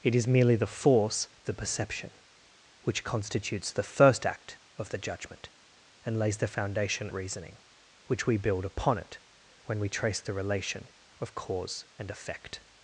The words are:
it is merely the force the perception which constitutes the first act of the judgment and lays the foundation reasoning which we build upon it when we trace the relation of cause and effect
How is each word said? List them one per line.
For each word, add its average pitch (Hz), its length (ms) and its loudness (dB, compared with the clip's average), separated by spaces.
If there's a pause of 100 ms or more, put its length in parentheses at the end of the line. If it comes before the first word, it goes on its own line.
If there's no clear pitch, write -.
it 120 120 4
is 120 120 4
merely 123 280 8
the 107 180 0
force 113 540 4 (180)
the - 80 -4
perception - 580 -6 (680)
which - 200 -2
constitutes - 720 -4
the 104 100 -2
first - 440 6
act - 320 -6 (200)
of 107 120 -6
the - 80 -4
judgment - 520 -10 (560)
and 113 120 -2
lays 107 200 2
the 117 80 0
foundation 104 680 -2
reasoning 95 460 -8 (480)
which - 200 0
we 113 120 4
build 98 260 0
upon 117 320 0
it - 220 -12 (480)
when 107 120 -2
we 101 120 0
trace - 300 -2
the 107 120 -8
relation 98 560 -4 (320)
of - 140 -10
cause - 500 -6 (140)
and 101 120 -8
effect - 500 -12 (220)